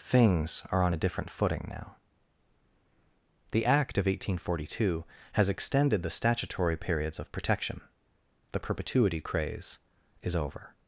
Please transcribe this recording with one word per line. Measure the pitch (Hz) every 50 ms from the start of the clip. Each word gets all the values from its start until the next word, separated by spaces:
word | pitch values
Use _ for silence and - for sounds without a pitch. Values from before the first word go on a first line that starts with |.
Things | - - - 127 120 104 92 82 76 78 - - - - -
are | 95 90
on | 90
a | 87
different | 80 - 90 - - 82 -
footing | - - 104 90 82 - - -
now. | - - - - - _ _ _ _ _ _ _ _ _ _ _ _ _ _ _ _ _ _ _ _ _ _ _ _ _ _ _ _ _ _ -
The | - 113 110
Act | 117 139 147 135 - - 101
of | 90
eighteen | 98 95 90 - - 92 87
forty | - - 87 80 76 - - -
two | 113 95 85 80 - - - - - -
has | - - 101 95
extended | 95 - - - - 139 143 143 110 92
the | 85 82
statutory | - - - 117 120 - - - - - 90 85 82
periods | - - - 85 76 76 78 - -
of | 76 -
protection. | - - - - 107 - - - - - - - _ _ _ _ _ _ _ _ _ _ _ _
The | - 90
perpetuity | - - 101 - 90 - - 131 117 95 82 80
craze | - - - 82 78 78 78 80 - - - - _ _ _ _ _ _ _ _
is | - 87 82
over. | 85 76 69 - - - - _ _ _